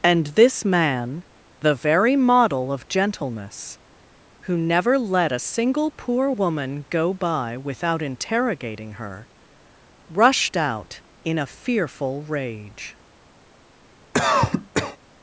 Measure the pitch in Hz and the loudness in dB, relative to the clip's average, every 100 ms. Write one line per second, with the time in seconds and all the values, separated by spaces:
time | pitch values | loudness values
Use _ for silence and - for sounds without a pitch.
0 | 175 170 147 214 247 - 202 180 156 127 | 4 4 2 6 6 4 0 2 2 0
1 | 120 151 - - _ - 151 135 151 165 | -4 -8 -12 -20 _ -2 0 2 2 4
2 | 226 277 247 247 226 135 127 139 - 190 | 4 4 4 4 4 0 -2 -6 -2 0
3 | 202 - 139 110 101 - - - - - | 0 -2 -6 -6 -10 -14 -16 -18 -20 -20
4 | - - _ - - 175 165 170 208 269 | -20 -20 _ -14 -4 -2 2 2 4 2
5 | 220 185 165 127 - - 240 262 302 - | 2 2 2 -2 -2 -2 0 0 -2 -4
6 | - 240 277 226 185 156 135 143 143 170 | -2 0 0 0 0 0 -4 -6 -4 -2
7 | 170 190 175 156 117 123 139 131 170 165 | 0 0 -2 -2 -4 -6 -8 -4 -2 -2
8 | 151 127 - 226 254 156 117 107 110 104 | -4 -6 -2 -2 0 -4 -6 -8 -12 -10
9 | 107 95 110 - - - - - - - | -10 -12 -16 -20 -20 -20 -20 -20 -20 -20
10 | - 165 240 269 - 175 147 110 - - | -8 6 6 6 -2 -2 -2 -4 -10 -20
11 | - - 165 160 139 - - 233 151 - | -20 -10 -4 -2 -4 -6 -2 -2 -2 -4
12 | 135 139 151 151 131 107 104 117 - - | -6 -6 -6 -6 -6 -8 -14 -16 -16 -18
13 | - - - - - - _ _ - - | -20 -20 -20 -20 -20 -20 _ _ -20 -20
14 | - - - 1077 - - - - - - | -4 -2 2 2 2 0 -4 -6 -6 -14
15 | - _ | -20 _